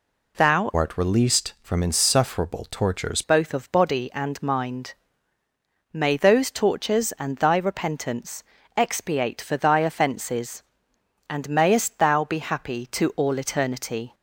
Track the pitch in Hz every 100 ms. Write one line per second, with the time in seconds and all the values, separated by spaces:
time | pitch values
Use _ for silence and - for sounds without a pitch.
0 | _ _ _ - 156 156 220 82 78 -
1 | 90 107 123 - - - - 87 87 -
2 | - 135 123 - 82 - - - 101 92
3 | - - - 156 160 139 - 180 175 135
4 | 123 - 143 139 143 135 123 127 127 -
5 | _ _ _ _ _ _ _ _ _ 160
6 | 147 143 196 240 262 - 202 - - 214
7 | 226 - 139 135 156 175 185 - 165 151
8 | - 117 - - _ _ _ - 233 -
9 | - 143 120 - - 147 156 156 160 -
10 | 147 123 - 120 120 - _ _ _ _
11 | _ _ - 147 139 147 165 226 - -
12 | 156 151 151 160 - 156 - 120 123 -
13 | 160 - 139 135 135 147 131 127 - 113
14 | 120 _